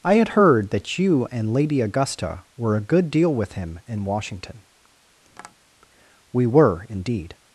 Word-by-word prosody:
I 190 +3 +4
had 225 -1 +4
heard 145 - +5
that 105 - -4
you 175 -10 +2
and 110 -3 -5
Lady 145 +1 +1
Augusta 120 -4 -3 0.2
were 110 -3 -1
a - - -2
good 165 - +1
deal 160 0 +2
with 110 -3 -4
him 85 -2 -11
in 105 -4 -8
Washington." 105 +1 -7 1.7
"We 125 0 +1
were, 115 - +4
indeed. 95 -4 -7
115 Hz, 150 wpm, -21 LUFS, 105-150 Hz, 1.7 s, heard